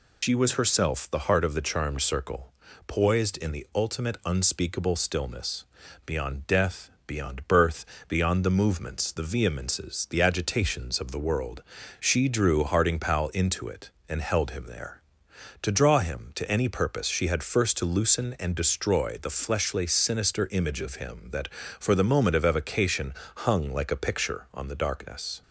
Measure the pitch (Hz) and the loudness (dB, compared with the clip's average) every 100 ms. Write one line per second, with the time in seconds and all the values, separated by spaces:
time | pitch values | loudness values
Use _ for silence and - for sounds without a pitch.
0 | _ _ - 123 123 - 120 - 85 65 | _ _ 0 4 4 2 2 2 2 0
1 | - 78 - 90 82 76 73 85 76 71 | -4 -4 2 4 4 -2 -2 -2 -2 -2
2 | - 71 67 62 - _ - - - - | -2 -2 -4 -10 -12 _ -20 -20 -6 2
3 | 101 113 107 - 80 73 - 101 110 - | 4 4 0 -4 -6 -6 -4 -2 -2 -2
4 | 120 - 85 92 92 - 87 - 90 87 | -4 -4 -2 0 0 0 -2 0 0 0
5 | - 78 65 62 - - - _ - - | -2 -4 -4 -8 -10 -10 -14 _ -20 -16
6 | - 80 69 69 - 92 95 - - _ | -6 -4 -4 -6 0 2 2 -2 -18 _
7 | - 73 71 65 - 90 82 76 - - | -10 -8 -8 -10 4 6 6 2 -12 -20
8 | - 82 85 90 90 92 104 92 65 - | -4 0 2 4 4 4 4 2 -6 -6
9 | - - 80 117 104 71 65 - - - | -6 -4 -4 2 2 0 -6 -6 -6 -8
10 | - 82 90 82 78 120 95 - 62 - | -4 2 2 2 -2 0 0 -2 -4 -6
11 | 62 69 76 73 62 57 - - - - | -4 -4 -2 -2 -4 -10 -18 -18 -18 -6
12 | - 127 135 117 95 76 73 87 82 80 | 0 2 2 4 4 4 4 4 4 0
13 | - 78 76 - 92 - 57 - - _ | 0 0 0 0 0 0 -8 -10 -18 _
14 | - 80 76 87 73 69 60 58 - - | -8 -6 0 0 0 -6 -12 -12 -12 -14
15 | _ _ _ - - - - 101 147 147 | _ _ _ -20 -20 -4 -2 4 6 6
16 | 85 62 55 - - 104 123 - 76 - | 2 -4 -10 -8 -2 0 0 0 -2 -2
17 | - - 87 87 - 120 117 - 90 90 | -4 -2 0 -2 0 2 2 0 0 2
18 | 110 - 123 123 90 85 82 - 104 90 | 2 2 0 -4 -4 0 0 0 2 2
19 | 58 57 - - - 110 - 101 87 - | 0 -4 -6 -6 -2 0 0 -2 0 0
20 | - 113 101 - - 95 80 71 64 - | 0 0 0 0 0 0 0 -2 -8 -8
21 | 64 58 62 71 - - - - - 95 | -10 -10 -8 -6 -6 -10 -14 -6 2 4
22 | 98 143 107 80 82 78 - - 90 - | 6 6 6 4 4 2 -2 0 0 0
23 | 69 - - - - 98 71 65 71 69 | -4 -8 -16 -4 0 2 0 -2 -2 -2
24 | - - - 50 - - 67 69 76 - | -2 -2 -4 -6 -10 -10 -8 -2 -2 -2
25 | - - - - _ | -10 -10 -10 -12 _